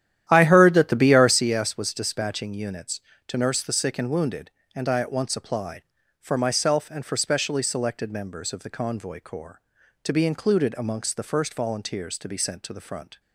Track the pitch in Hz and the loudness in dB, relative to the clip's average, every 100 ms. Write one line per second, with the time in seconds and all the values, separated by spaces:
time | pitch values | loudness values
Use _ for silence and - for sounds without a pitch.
0 | _ _ - 165 160 185 180 170 151 117 | _ _ 4 6 8 10 10 6 4 4
1 | 135 135 123 - 120 113 107 - 104 - | 8 8 8 4 0 -2 -4 -6 -8 -6
2 | 110 - 107 - 104 101 104 90 - - | -8 -4 -6 -6 -8 -8 -8 -8 -12 -12
3 | _ _ - 123 127 131 - - 139 - | _ _ -8 -2 0 -2 -4 -2 -2 -4
4 | 123 160 147 - - _ _ 135 131 123 | -2 -2 -2 -4 -14 _ _ -6 -2 0
5 | 120 131 131 110 - 117 92 82 _ _ | 0 -4 -4 -6 -4 -6 -6 -12 _ _
6 | _ _ - 131 123 - 156 151 - 156 | _ _ -4 0 0 0 0 0 -2 -12
7 | 131 131 - 147 - 143 131 127 120 - | -8 -6 -2 -2 0 -2 -2 -2 -4 -4
8 | 110 104 98 87 87 95 110 - 117 113 | -8 -6 -8 -10 -10 -10 -12 -6 -6 -6
9 | 92 82 - 90 80 - _ _ _ _ | -10 -12 -12 -14 -14 -20 _ _ _ _
10 | - 160 160 156 214 196 131 110 113 110 | -2 0 0 0 0 2 0 -2 -6 -6
11 | - - - 151 151 - 113 107 - 104 | -6 -8 -4 -4 -4 -4 -6 -6 -6 -8
12 | 85 - 95 95 - 87 - 101 - 85 | -8 -10 -10 -6 -6 -8 -14 -16 -12 -12
13 | - - _ | -12 -20 _